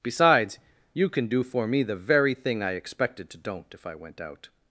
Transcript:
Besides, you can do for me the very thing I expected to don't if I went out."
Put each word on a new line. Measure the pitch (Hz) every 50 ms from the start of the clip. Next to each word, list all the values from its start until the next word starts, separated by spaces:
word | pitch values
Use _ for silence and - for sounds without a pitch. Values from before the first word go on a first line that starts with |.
| -
Besides, | 123 - - 170 165 156 123 110 98 - - _ _ _ _ _ _ _
you | 147 190 190
can | - 143 120
do | 110 120 127 123
for | 127 - 127 113
me | 110 127 139 131
the | 104 104
very | 92 92 113 151 143 139 139 127
thing | - - 135 117 107
I | 101 95 92
expected | 90 - - - - 127 - - - 87 -
to | -
don't | 82 - 110 98 87 80 _ -
if | - -
I | 87 80
went | 78 80 82 - -
out." | 85 78 71 - - - _ _ _ _